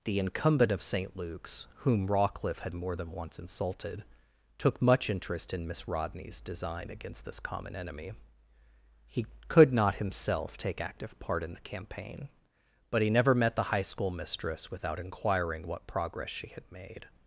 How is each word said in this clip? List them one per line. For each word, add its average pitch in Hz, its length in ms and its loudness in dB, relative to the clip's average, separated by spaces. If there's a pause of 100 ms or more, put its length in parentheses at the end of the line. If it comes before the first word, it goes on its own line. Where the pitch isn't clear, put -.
The 98 160 0
incumbent 120 520 4
of 95 120 0
Saint 95 360 0
Luke's, - 500 -8 (120)
whom 104 280 4
Rawcliffe 98 520 2
had 90 140 -6
more 87 220 -4
than 82 160 -6
once 82 260 -8
insulted, 95 680 -4 (520)
took - 220 2
much 123 300 6
interest 92 420 -2
in 85 160 -4
Miss - 220 -6
Rodney's 82 500 -4
design 87 500 -4
against 98 360 -10
this - 120 -4
common 92 380 -6
enemy; 87 360 -8 (920)
he 117 200 -4 (240)
could 143 240 10
not 104 220 4
himself 87 600 -2
take - 240 -4
active - 380 -8
part 85 240 -2
in 82 120 -6
the 95 80 -14
campaign, 101 680 -10 (640)
but 113 100 4
he 107 80 4
never 120 240 6
met 117 220 4
the 110 180 0
High 101 80 2
School 95 300 -2
mistress - 580 -6
without 87 300 -6
inquiring 87 680 -2
what - 220 -6
progress 82 420 -4
she - 160 -8
had - 240 -16
made. - 380 -14 (180)